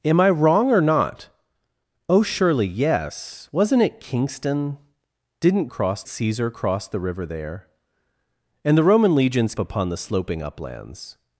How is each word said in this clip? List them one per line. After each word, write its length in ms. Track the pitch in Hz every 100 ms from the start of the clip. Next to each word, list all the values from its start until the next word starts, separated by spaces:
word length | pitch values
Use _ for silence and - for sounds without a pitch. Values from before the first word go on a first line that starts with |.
Am 160 | 151 165
I 120 | 190
wrong 400 | 165 156 175 262
or 100 | 220
not? 480 | 156 156 82 - - _ _ _ _ _ _ _ -
Oh, 140 | 190
surely 440 | 220 - 180 139 98
yes... 840 | 92 147 117 76 - - - -
Wasn't 320 | 151 214 254
it 160 | 214 -
Kingston? 800 | - 123 139 - 143 143 143 143 _ _ _ _ _ _
Didn't 260 | 170 196 127
cross 380 | - 95 101 -
Caesar 420 | - 110 110 117
cross 380 | - 101 98 -
the 120 | 101
river 260 | 90 90
there? 420 | 85 80 78 87 _ _ _ _ _ _ _ _ _ _
And 140 | 147 156
the 60 |
Roman 320 | 160 220 214
legions 400 | 147 131 123 113 -
upon 300 | 92 110 90
the 80 | 85
sloping 460 | - 98 92 82
uplands?' 760 | 76 - 69 58 53 - - - _